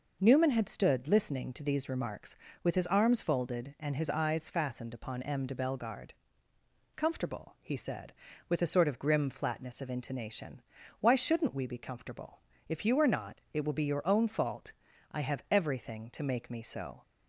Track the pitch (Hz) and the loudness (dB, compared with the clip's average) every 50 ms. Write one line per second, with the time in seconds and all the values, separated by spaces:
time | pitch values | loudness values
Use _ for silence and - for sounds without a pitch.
0 | _ _ _ _ 185 214 262 311 330 302 247 226 208 - - - 196 165 135 127 | _ _ _ _ 8 8 8 8 8 4 4 2 0 0 0 2 4 4 4 2
1 | 127 147 196 214 - - 147 127 123 123 127 - 143 143 139 143 - - 131 127 | 2 4 4 4 4 2 -2 -4 -4 -6 -8 -4 -2 0 0 0 -2 -2 -4 -2
2 | 127 110 104 - - - - _ - - - _ _ 175 - 185 175 - 185 202 | -2 -4 -6 -8 -10 -12 -14 _ -16 -20 -20 _ _ 2 2 2 0 2 2 4
3 | 220 233 247 226 - - 147 127 127 123 120 120 123 139 143 - 156 147 139 135 | 4 4 4 2 2 0 0 0 0 -2 -4 -6 -6 -8 -12 -8 -4 -4 -2 0
4 | 160 151 - 160 156 156 156 165 - - - 175 156 135 - - 120 117 110 - | 0 0 0 0 0 0 0 -2 -2 -2 -2 -2 -2 -2 -4 -6 -8 -10 -10 -8
5 | - 139 127 123 - - 147 139 135 127 135 127 131 131 135 127 120 113 104 123 | -8 -8 -6 -6 -4 -4 -2 -2 -2 -4 -4 -4 -2 -4 -2 -4 -6 -8 -8 -10
6 | 123 - - _ _ _ _ _ _ _ _ _ _ _ _ _ _ _ _ - | -12 -18 -20 _ _ _ _ _ _ _ _ _ _ _ _ _ _ _ _ -2
7 | 302 330 320 - - 143 113 - - - - _ _ - 147 123 - - 123 - | -2 -2 0 -2 -4 -4 -4 -10 -10 -16 -20 _ _ -6 -6 -4 -4 -6 -6 -8
8 | - - - _ - - - - _ _ 175 - 175 160 - 185 170 151 123 - | -10 -14 -20 _ -20 -20 -20 -20 _ _ 0 0 0 2 4 4 4 4 2 -2
9 | - 147 151 151 147 135 - - - 127 113 - 127 127 - - 139 127 127 123 | 0 2 2 2 2 -2 -4 -4 -4 -4 -4 -4 -8 -10 -8 -8 -6 -6 -6 -6
10 | 123 - 131 127 113 107 - - - - - 127 _ _ _ - - - - _ | -6 -6 -6 -6 -6 -4 -6 -6 -6 -8 -14 -16 _ _ _ -20 -20 -20 -10 _
11 | - 226 262 247 - - 320 330 339 240 - 135 131 127 139 120 - - 127 117 | 4 4 4 6 4 4 2 2 2 -2 0 -2 -2 -2 -6 -8 -8 -8 -10 -8
12 | - - 120 - 101 - - _ _ _ _ _ _ - 165 - - 214 247 285 | -8 -10 -10 -10 -12 -14 -16 _ _ _ _ _ _ -6 -6 0 2 2 4 4
13 | 311 269 170 117 104 101 - _ _ _ - 151 143 151 139 156 151 143 143 143 | 4 4 2 0 -2 -8 -12 _ _ _ -4 -2 -2 0 0 0 0 0 0 0
14 | - 175 202 214 233 214 - - 139 117 107 113 _ - - _ _ _ _ - | 2 2 4 4 2 0 0 0 -2 -2 -2 -6 _ -16 -18 _ _ _ _ -20
15 | _ _ - 151 139 127 147 127 - _ 202 202 165 156 135 123 - - 113 110 | _ _ -6 -4 -2 -2 -2 -4 -2 _ 2 2 2 0 -4 -4 -6 -10 -10 -10
16 | 110 120 - - 147 139 127 117 - - 123 117 113 - - 107 90 71 60 - | -10 -10 -6 -4 -2 -2 -2 -2 -4 -6 -10 -8 -6 -6 -6 -6 -6 -8 -10 -14
17 | _ _ _ _ _ | _ _ _ _ _